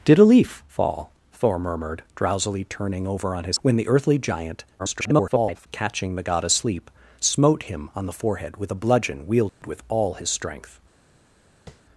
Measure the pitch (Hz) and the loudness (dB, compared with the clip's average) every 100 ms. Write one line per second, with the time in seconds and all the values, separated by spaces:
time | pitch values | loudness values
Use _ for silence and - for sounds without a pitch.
0 | - 160 214 247 - - - - 82 78 | 8 8 10 8 6 -4 -12 -2 -2 -2
1 | - _ _ - 117 87 87 82 80 80 | -12 _ _ -2 0 0 -4 -4 -6 -10
2 | - - 95 98 107 98 95 - 101 92 | -14 -4 -2 -2 -4 -6 -8 -6 -4 -4
3 | 95 98 95 90 87 - 135 117 110 135 | -4 -4 -4 -6 -4 -2 0 0 2 0
4 | 151 147 - 82 82 - - _ 87 - | 2 -2 -2 -6 -8 -12 -16 _ -10 -8
5 | - - 95 123 110 - - - 107 - | 0 2 2 0 0 -4 -12 -6 -6 -4
6 | 95 92 90 85 82 - 120 87 - _ | -6 -4 -2 -2 0 0 0 -4 -8 _
7 | - - - - 147 156 - 85 73 98 | -20 -6 -4 2 4 2 -4 -10 -8 -8
8 | 95 - 113 95 80 90 98 95 110 123 | -8 -4 -4 -4 -8 -8 -8 -4 2 2
9 | - 69 82 117 101 _ - - - 113 | 2 -8 -2 0 0 _ -14 -12 -6 -2
10 | 101 - 87 - 85 76 - - _ _ | -2 -4 -6 -6 -8 -10 -18 -20 _ _
11 | _ _ _ _ _ _ - - _ | _ _ _ _ _ _ -20 -20 _